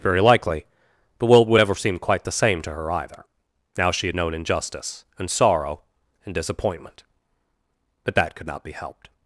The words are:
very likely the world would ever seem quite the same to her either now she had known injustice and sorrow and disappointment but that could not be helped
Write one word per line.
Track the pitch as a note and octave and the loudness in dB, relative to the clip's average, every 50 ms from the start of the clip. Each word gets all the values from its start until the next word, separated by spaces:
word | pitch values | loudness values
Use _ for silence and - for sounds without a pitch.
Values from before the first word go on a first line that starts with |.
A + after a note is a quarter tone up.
very | - G2 F2+ F#2 | 0 0 2 4
likely | G2+ A#2+ A#2+ A2 - F#2 D#2+ D#2 - _ _ _ _ _ _ _ _ _ _ _ | 6 6 4 4 2 -4 -6 -6 -10 _ _ _ _ _ _ _ _ _ _ _
the | A#2+ | 4
world | A#2 A#2+ A#2+ A#2 | 8 8 8 8
would | A2 A2+ A2 | 6 4 4
ever | G#2+ G2+ G2 | 4 4 0
seem | - - A2 F#2 E2+ | -2 -2 -4 -4 -2
quite | - - G2+ F2+ _ | 0 0 0 0 _
the | - | -6
same | - - - A2+ F#2+ E2 | -2 0 0 0 0 -2
to | D#2 - | -4 -8
her | D2+ D#2+ D#2 D#2 | -10 -8 -6 -4
either | F2 E2 C2+ - - - - _ _ _ _ _ _ _ _ _ _ | -4 -4 -6 -8 -16 -20 -20 _ _ _ _ _ _ _ _ _ _
now | - F2+ F2+ | -2 0 0
she | - - - | 0 -2 -4
had | F2+ F2+ | -4 -2
known | F2+ E2+ E2 D#2+ | -2 -2 -2 -4
injustice | D#2+ E2 - F#2 D#2+ - - - D2 - - - - _ _ _ - | -6 -2 -2 -2 -2 -2 -8 -12 -12 -12 -12 -14 -14 _ _ _ -12
and | F#2 E2+ | -8 -8
sorrow | - - C3 G#2+ F2+ D#2 C#2+ D2 D2+ - _ _ _ _ _ _ _ _ _ | 0 2 4 4 4 2 0 -4 -8 -10 _ _ _ _ _ _ _ _ _
and | G2+ F2+ | -8 -6
disappointment | F2 D#2+ - G2 - - G#2 F2 - - - _ - _ _ _ _ _ _ _ _ _ _ _ _ _ _ _ _ _ _ _ _ _ | -6 -6 -6 -6 -4 -4 -4 -4 -4 -12 -20 _ -20 _ _ _ _ _ _ _ _ _ _ _ _ _ _ _ _ _ _ _ _ _
but | - G2+ | -2 0
that | - F2 - - | 0 0 0 -4
could | - D#2+ | -12 -12
not | D#2 C#2+ C#2+ | -10 -12 -10
be | _ - | _ -14
helped | - - - C2+ - _ - - _ _ _ | -14 -12 -14 -14 -14 _ -20 -20 _ _ _